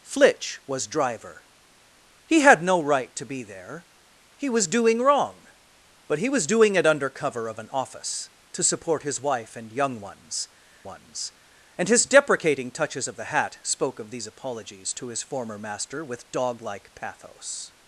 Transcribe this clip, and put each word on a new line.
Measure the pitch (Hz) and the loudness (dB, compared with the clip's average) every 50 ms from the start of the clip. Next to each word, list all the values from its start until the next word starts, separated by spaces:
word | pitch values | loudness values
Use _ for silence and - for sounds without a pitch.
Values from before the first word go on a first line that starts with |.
Flitch | _ - - 277 285 196 - - - - - - _ | _ -8 4 6 6 6 6 2 -10 -12 -12 -12 _
was | - 135 131 - | -8 -6 -6 -6
driver. | - - 156 139 123 113 101 - 90 78 - - - _ _ _ _ _ _ _ _ _ _ _ _ _ _ _ | -4 -2 0 0 0 -2 -6 -12 -18 -20 -20 -20 -20 _ _ _ _ _ _ _ _ _ _ _ _ _ _ _
He | - 320 330 | 2 4 8
had | 269 285 240 156 170 | 10 8 8 8 6
no | 185 185 175 | 2 2 2
right | 151 139 147 135 120 - _ | 4 2 2 2 0 -4 _
to | - 143 | -14 -10
be | 110 139 131 117 | -8 -10 -10 -10
there, | 101 98 95 90 104 135 170 - _ _ _ _ _ _ _ _ _ _ | -12 -14 -16 -14 -14 -16 -16 -16 _ _ _ _ _ _ _ _ _ _
he | _ 285 277 | _ -4 0
was | 226 233 214 | 2 2 2
doing | 156 185 240 233 226 226 233 | 2 2 4 4 4 4 4
wrong, | 247 277 285 262 160 104 - - - - - _ _ _ _ _ _ _ _ _ _ | 4 4 4 4 2 -2 -6 -16 -20 -20 -20 _ _ _ _ _ _ _ _ _ _
but | - 147 147 | -4 -2 0
he | 196 | 0
was | 262 285 247 160 | 0 0 0 0
doing | 143 214 226 220 214 196 | 2 6 6 6 6 6
it | 180 156 | 4 4
under | 156 156 143 139 131 | 4 2 2 -2 -6
cover | - - 147 139 - 120 113 | -6 -4 -6 -4 -4 -4 -8
of | 113 110 113 | -8 -8 -12
an | 110 - | -14 -6
office, | 143 135 127 - - - - - - - - - _ _ _ _ - | -4 -4 -4 -4 -10 -12 -10 -10 -8 -10 -10 -14 _ _ _ _ -6
to | - 175 | -2 0
support | - 175 - - 170 156 135 - | 0 0 -2 -2 -2 -2 -2 -2
his | 147 131 - | -6 -6 -4
wife | 123 147 135 120 110 - - | -2 -2 -2 -2 -4 -10 -16
and | 123 113 110 110 | -16 -16 -10 -4
young | 131 143 139 127 110 | -2 -2 -2 -2 -8
ones | 101 95 80 - - - - - - - _ _ _ _ - - | -12 -14 -16 -18 -16 -10 -10 -10 -10 -10 _ _ _ _ -20 -18
ones, | _ 98 87 76 - - - - - - _ _ _ _ _ _ _ _ _ | _ -16 -16 -16 -20 -16 -12 -10 -10 -10 _ _ _ _ _ _ _ _ _
and | - 180 | -6 0
his | 170 233 - - | 4 4 2 4
deprecating | - 254 277 277 - 196 - - 160 139 120 123 127 | 6 6 6 6 6 0 2 2 0 0 0 -4 -8
touches | - - 156 - - 135 117 | -4 -6 -6 -4 -4 -8 -8
of | 131 101 | -8 -10
the | 110 110 101 | -12 -10 -2
hat | 151 143 113 98 - - | -2 -2 -2 -2 -6 -12
spoke | - - - - 160 135 - | -6 -6 -4 -2 -4 -4 -4
of | - 113 107 | -8 -14 -12
these | 123 123 104 | -12 -12 -12
apologies | 107 _ - - 135 120 110 98 - 101 95 95 - - | -14 _ -12 -10 -10 -10 -10 -12 -16 -18 -12 -10 -10 -10
to | - 135 | -8 -10
his | 123 117 - - | -10 -8 -10 -10
former | - 147 131 120 110 107 | -8 -8 -8 -8 -8 -10
master | 104 107 107 104 101 - _ - 147 165 | -10 -10 -10 -8 -10 -10 _ -10 -12 -10
with | 127 123 117 - _ | -10 -12 -12 -12 _
dog | - 143 127 123 123 113 | -4 -2 -2 -2 -4 -6
like | 117 110 101 98 _ - _ | -10 -10 -10 -10 _ -20 _
pathos. | - - 104 92 - - - - - - - - - - - _ _ _ | -12 -12 -12 -12 -14 -20 -20 -20 -16 -14 -14 -12 -12 -14 -18 _ _ _